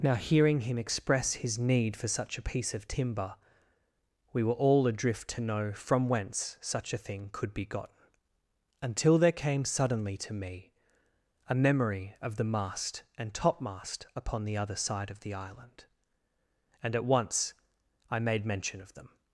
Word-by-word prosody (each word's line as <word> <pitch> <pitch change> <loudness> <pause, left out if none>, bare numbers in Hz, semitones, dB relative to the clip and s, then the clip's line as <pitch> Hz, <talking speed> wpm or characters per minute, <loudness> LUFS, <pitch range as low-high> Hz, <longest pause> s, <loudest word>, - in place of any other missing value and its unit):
Now 135 -3 +5
hearing 150 +1 +5
him 120 +1 -2
express 125 +2 +2
his 120 -2 -2
need 120 -3 +3
for 115 +1 -5
such 110 +2 -1
a - - -10
piece 125 0 -2
of 105 -1 -8
timber, 110 -9 -3 1.0
we 120 - +1
were 115 +2 +3
all 135 0 +6
adrift 115 0 0
to 120 - -4
know 105 -2 -2
from 125 +4 +2
whence 115 -6 -1
such - - -3
a - - 0
thing 100 -1 -9
could 100 - -5
be 100 - -5
gotten, - - -8 0.9
until 155 +6 +5
there 170 -1 +7
came 140 -1 0
suddenly 115 -6 +1
to 100 - -7
me 95 -2 -9 0.8
a 130 - +2
memory 115 -7 +3
of 115 -4 -6
the 120 - +1
mast 105 -4 -3
and 110 -3 -7
topmast 125 - -1
upon 110 -3 -5
the 105 0 -3
other 105 -1 -3
side 100 -1 -2
of 100 +1 -13
the 105 -1 -8
island, 120 +6 -12 1.0
and 115 0 -2
at 115 - +1
once 125 -3 +3 0.6
I 115 - 0
made 110 -2 0
mention 100 -2 -3
of 95 +1 -18
them. - - -18
115 Hz, 170 wpm, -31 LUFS, 105-125 Hz, 1.0 s, there